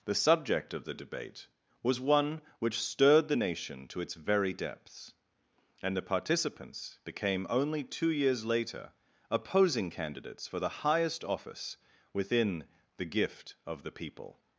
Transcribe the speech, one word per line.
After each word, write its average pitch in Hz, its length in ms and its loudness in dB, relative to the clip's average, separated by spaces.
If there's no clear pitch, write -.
The 101 100 0
subject 127 580 2
of 76 120 -6
the 78 80 -6
debate 67 540 -10
was 123 160 2
one 147 420 2
which 113 200 0
stirred 147 480 6
the 147 80 0
nation 87 560 -2
to 90 120 -6
its - 140 -6
very 95 380 0
depths, - 600 -10
and 95 120 0
the 92 60 2
participants - 1040 -2
became 95 440 -2
only 143 340 0
two 165 280 -2
years 131 340 2
later, 117 480 -2
opposing 123 600 2
candidates 71 580 -8
for 90 120 -6
the 87 260 -2
highest 160 400 0
office - 520 -6
within 98 520 2
the 95 80 -4
gift - 520 -2
of 76 160 -6
the 78 80 -8
people. 60 480 -12